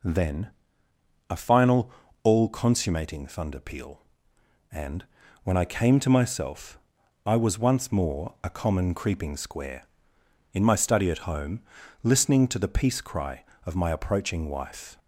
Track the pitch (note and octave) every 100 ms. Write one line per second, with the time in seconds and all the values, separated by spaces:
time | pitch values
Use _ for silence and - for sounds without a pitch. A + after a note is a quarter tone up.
0 | F2+ E2 D#2+ D2 A2 _ _ _ _ _
1 | _ _ _ G2 - A#2+ B2+ B2 A#2 -
2 | _ _ A2 A2+ A2+ - A#2+ A#2+ - D#2+
3 | D#2 D#2 C2+ - D#2 C#2 - C#2 C#2 -
4 | _ _ _ _ _ _ _ D#2 C#2+ E2
5 | - _ - _ - F#2 F2 - A#2+ C3+
6 | C3 C3 A#2+ - C#2 - - - _ _
7 | _ _ G#2 A2+ A2+ G2 A#2+ C3 - G2+
8 | E2+ C#2+ E2+ - - - A2 F#2+ F2+ E2+
9 | G#2+ F#2+ D2+ C#2+ - - C2+ C2 _ _
10 | _ _ _ _ _ G2 A2 G#2 - G#2+
11 | F#2 D#2 - D2 D2 G#2+ _ - - _
12 | A2+ C3 - C#3 B2+ A2+ F#2+ - C3 -
13 | - E2 C#2+ B1+ _ _ - F2 E2+ D#2+
14 | - G2+ G2 E2+ D#2 C#2+ C2+ - - -